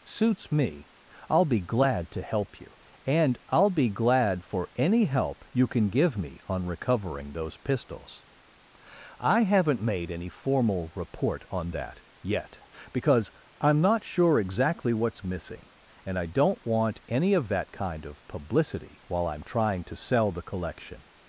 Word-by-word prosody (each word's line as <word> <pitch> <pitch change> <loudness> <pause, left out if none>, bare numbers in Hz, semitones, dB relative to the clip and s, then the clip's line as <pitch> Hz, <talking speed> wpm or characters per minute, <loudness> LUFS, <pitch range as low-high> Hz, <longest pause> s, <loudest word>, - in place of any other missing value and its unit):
"Suits 220 -5 -1
me. 100 - -1 0.4
I'll 185 - +6
be 120 -7 +2
glad 115 -2 +1
to 90 - -6
help 105 -1 -3
you, - - -19 0.3
and 140 -3 +3
I'll 200 +5 +5
be 150 - +2
glad 115 -3 +2
for 90 -1 -4
any 210 - +4
help 135 -6 -2
you 125 0 +4
can 110 -5 +1
give 135 - +2
me 80 -9 -6
on 95 -1 -2
recovering 90 - -2
those 80 0 -6
pistols. 135 -4 -6 0.9
I 225 +5 +4
haven't 185 - +3
made 95 -7 -2
any 85 +1 -6
formal 100 -5 0
report - - -4
on 90 -2 -3
that, 80 - -8 0.2
yet, - - -4 0.3
because - - +3 0.3
I'm 150 0 +5
not 210 +6 +4
sure 170 -6 +4
exactly 120 - 0
what's 115 -1 -2
missing, 90 -3 -8 0.4
and 95 -1 -5
I 90 - -1
don't 140 - +1
want 110 -2 0
any 175 - +3
of 160 - +1
that - - -2
kind 85 -5 -6
of 75 0 -14
publicity 75 +1 -3
while 85 -1 -1
I'm 75 -1 -6
trying 110 -7 -1
to - - -12
sell 115 -5 +2
the 85 0 -8
collection. 85 -3 -8
110 Hz, 160 wpm, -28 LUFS, 90-140 Hz, 0.9 s, I'll